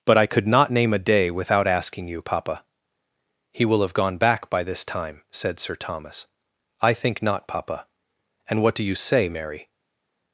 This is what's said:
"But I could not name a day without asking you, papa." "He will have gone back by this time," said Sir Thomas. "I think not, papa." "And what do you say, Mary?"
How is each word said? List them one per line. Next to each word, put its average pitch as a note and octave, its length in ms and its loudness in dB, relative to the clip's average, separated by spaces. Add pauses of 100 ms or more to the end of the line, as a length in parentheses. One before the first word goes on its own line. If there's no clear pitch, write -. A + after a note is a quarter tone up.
"But A2+ 120 6
I G#2+ 80 6
could G#2 220 0
not B2 240 4
name A#2+ 240 2
a G#2 60 0
day F#2+ 320 4
without G2 360 0
asking F2+ 400 -2
you, E2 140 -8
papa." D#2+ 420 -6 (880)
"He - 140 0
will G#2+ 160 2
have F#2+ 120 -2
gone G2 240 0
back A2+ 320 0
by F2+ 140 -2
this F2+ 220 -2
time," D#2 460 -8
said F2 280 -4
Sir - 160 -6
Thomas. D#2 500 -10 (560)
"I A#2 120 4
think A#2 280 -4
not, G#2 260 -2
papa." - 380 -6 (640)
"And G#2+ 140 0
what A2 140 2
do A2+ 80 -4
you G2 120 -2
say, A2 340 2
Mary?" D#2 400 -10 (640)